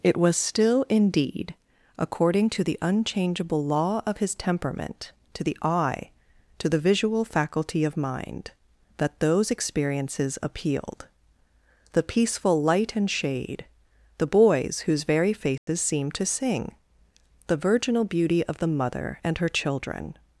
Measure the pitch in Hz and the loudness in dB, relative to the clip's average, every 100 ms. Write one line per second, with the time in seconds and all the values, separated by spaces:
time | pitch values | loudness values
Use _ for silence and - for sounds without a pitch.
0 | 180 165 175 165 - - 220 247 269 220 | 2 4 2 2 -2 2 2 2 2 4
1 | 202 165 139 - - - _ _ _ - | 4 4 0 -4 -10 -14 _ _ _ -6
2 | 165 - 170 196 220 - 156 - 175 202 | -6 2 2 4 2 0 -2 0 0 0
3 | 220 202 180 175 165 156 143 147 170 214 | 0 0 -2 -2 -2 0 2 0 0 -2
4 | - 202 196 - - 175 180 - - - | -4 -2 -4 -2 -2 -2 -2 -6 -10 -12
5 | - _ _ - - - 160 175 143 - | -16 _ _ -6 -4 -2 -2 0 0 -4
6 | - _ _ _ _ _ 160 156 165 196 | -10 _ _ _ _ _ 0 2 4 2
7 | 214 220 226 165 147 156 156 165 151 156 | 2 0 0 -2 -2 -2 -2 0 0 -2
8 | 139 131 - - - _ _ _ _ - | -4 -6 -8 -12 -14 _ _ _ _ -4
9 | 147 _ 156 175 214 247 - 156 143 139 | -4 _ 2 2 2 -2 -2 -2 -2 -2
10 | 135 - 135 - 135 - 160 135 - - | -4 -2 -4 -2 -8 -4 -2 -2 -6 -16
11 | - _ _ _ _ _ _ _ _ 170 | -20 _ _ _ _ _ _ _ _ -2
12 | - 233 233 - 196 160 151 180 220 220 | 0 0 0 0 2 2 4 2 0 -2
13 | 202 - 147 131 - - - _ _ _ | -2 -2 -2 -4 -6 -12 -14 _ _ _
14 | _ - 156 196 220 143 - 160 - 151 | _ -4 2 6 6 6 0 -4 -2 -2
15 | 151 156 185 214 143 135 - 165 - 151 | 2 2 2 0 -2 -2 -2 -2 0 -2
16 | 139 - 190 - 262 156 - - _ _ | -2 -4 -4 -2 -2 -2 -4 -12 _ _
17 | _ _ _ _ - 160 185 240 - 233 | _ _ _ _ -2 0 2 2 2 0
18 | 220 170 165 170 - 156 165 147 123 - | 2 0 2 2 0 -2 0 0 0 -2
19 | - - 165 165 170 - 151 139 - - | -8 -6 -4 -2 -2 -2 -2 -4 -6 -8
20 | 151 - _ _ | -10 -14 _ _